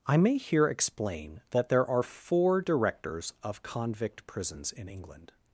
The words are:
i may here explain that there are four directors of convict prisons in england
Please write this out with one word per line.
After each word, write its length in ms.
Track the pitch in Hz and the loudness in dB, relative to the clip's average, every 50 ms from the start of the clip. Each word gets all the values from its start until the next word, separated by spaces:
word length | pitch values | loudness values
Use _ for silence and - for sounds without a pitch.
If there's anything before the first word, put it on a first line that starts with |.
| _ | _
i 100 | - 143 | 4 4
may 200 | 156 180 233 277 | 6 6 6 4
here 300 | 269 - - 170 156 151 | 0 -2 0 4 4 4
explain 720 | 147 139 - - - _ - 104 104 87 78 76 76 80 - _ _ | 4 2 -2 -4 -4 _ -4 -4 -4 -4 -6 -10 -12 -14 -16 _ _
that 180 | - 123 120 - | 0 0 2 4
there 160 | 127 127 127 | 2 2 4
are 180 | - 127 123 123 | 4 2 0 0
four 580 | - - - - - 175 175 180 185 185 190 | -2 -8 -20 -4 0 2 2 4 4 2 2
directors 760 | 185 - 165 135 110 98 - _ - - 80 82 85 - - _ | 2 0 2 2 2 2 0 _ -8 -8 -8 -6 -8 -10 -12 _
of 220 | - 107 104 - - | -10 -10 -10 -10 -12
convict 640 | - - 120 117 117 110 104 117 107 _ - _ | -8 -6 -4 -4 -4 -4 -4 -6 -6 _ -10 _
prisons 440 | - - 107 90 - 80 73 73 - | -12 -8 -8 -8 -6 -8 -8 -10 -10
in 160 | - - 98 | -10 -10 -14
england 460 | 90 98 95 87 76 73 69 82 - _ _ _ _ | -12 -12 -14 -14 -16 -18 -20 -20 -20 _ _ _ _